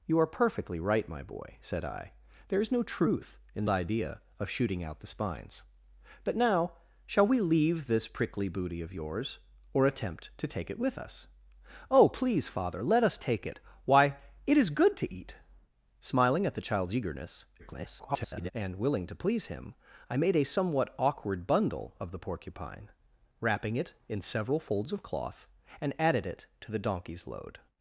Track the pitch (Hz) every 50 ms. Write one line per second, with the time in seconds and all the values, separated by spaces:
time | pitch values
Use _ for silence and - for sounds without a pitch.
0 | _ - 160 165 160 160 - - 240 226 - - - - 90 82 82 101 107 113
1 | - - 80 69 69 - 53 50 50 - - - - - - 85 - - - -
2 | - - - - - - - - - - 190 190 220 - 262 240 240 - - -
3 | 175 151 139 - - - - - - - - - 107 107 98 90 90 82 110 113
4 | 90 71 - - _ _ - _ 104 - - - 123 101 95 90 85 80 76 -
5 | - - - - 110 95 78 58 - - - - - - _ _ _ - - -
6 | - - - - - - - 214 247 233 202 170 170 180 - - _ _ _ _
7 | _ - - 202 202 208 262 247 202 165 160 160 151 160 170 165 139 120 113 113
8 | - - - - 120 107 - 104 101 95 85 98 90 87 85 85 82 90 95 82
9 | 78 78 80 104 131 - - - _ - - - - - - 139 131 139 135 -
10 | - 92 80 - - - - - - - - 95 85 - - - 240 269 247 -
11 | - - - - - - - - - - - - - - - - - - 262 269
12 | 208 139 - - 254 254 226 156 - - - 104 92 90 - 90 107 143 220 240
13 | 233 202 - - - - 117 101 - - - - - - - - - - 135 139
14 | 143 139 139 - - - - - - - 294 302 247 160 147 - 330 403 403 -
15 | - - - 92 - - - - _ _ - - _ _ _ _ _ _ _ _
16 | - - - 127 123 123 135 175 202 160 - 107 - - 113 98 92 87 101 127
17 | 110 87 71 65 78 - - - - _ _ _ - - - - 85 - - -
18 | - - 139 - 113 - - - 85 92 - 117 101 92 90 95 110 143 143 101
19 | 90 - - - - 185 240 220 - - 85 65 - - - _ _ - - -
20 | - _ 123 135 160 190 180 156 143 - - 196 185 180 151 135 123 - - -
21 | 131 139 147 - - 104 98 90 90 - 147 196 220 135 85 65 53 - _ _
22 | 101 85 90 85 - - 87 - - 95 - - - 53 50 - 104 - _ _
23 | _ _ _ _ _ _ _ _ - 113 107 104 - 107 107 127 180 - - _
24 | _ - 110 101 - - - 113 107 117 139 160 - - 107 98 107 147 202 196
25 | - - - 71 62 62 - - - - _ _ _ - - - 143 143 - -
26 | 160 165 151 113 85 90 - - - _ _ _ - - 107 107 98 113 98 87
27 | - - 85 85 - - 57 50 50 - - - _ _ _ _